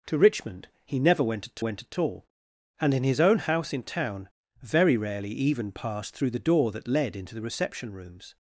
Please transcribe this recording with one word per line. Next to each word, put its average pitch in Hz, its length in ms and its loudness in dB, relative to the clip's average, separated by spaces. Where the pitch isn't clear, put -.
To 156 100 -2
Richmond 127 500 2
he 139 160 -4
never 151 240 4
went 110 240 -2
at - 160 -8
went 110 240 -4
at - 160 -10
all, 110 280 -4
and 143 140 2
in 131 100 0
his 135 160 2
own 190 200 6
house 160 320 -2
in 127 100 -4
town 104 460 -6
very 151 340 4
rarely 101 340 -4
even 120 420 -2
passed 104 440 -6
through 131 160 0
the 117 80 -4
door 139 320 2
that 107 160 -10
led 123 280 0
into 95 180 -10
the 113 80 -8
reception 117 500 -6
rooms. 90 440 -16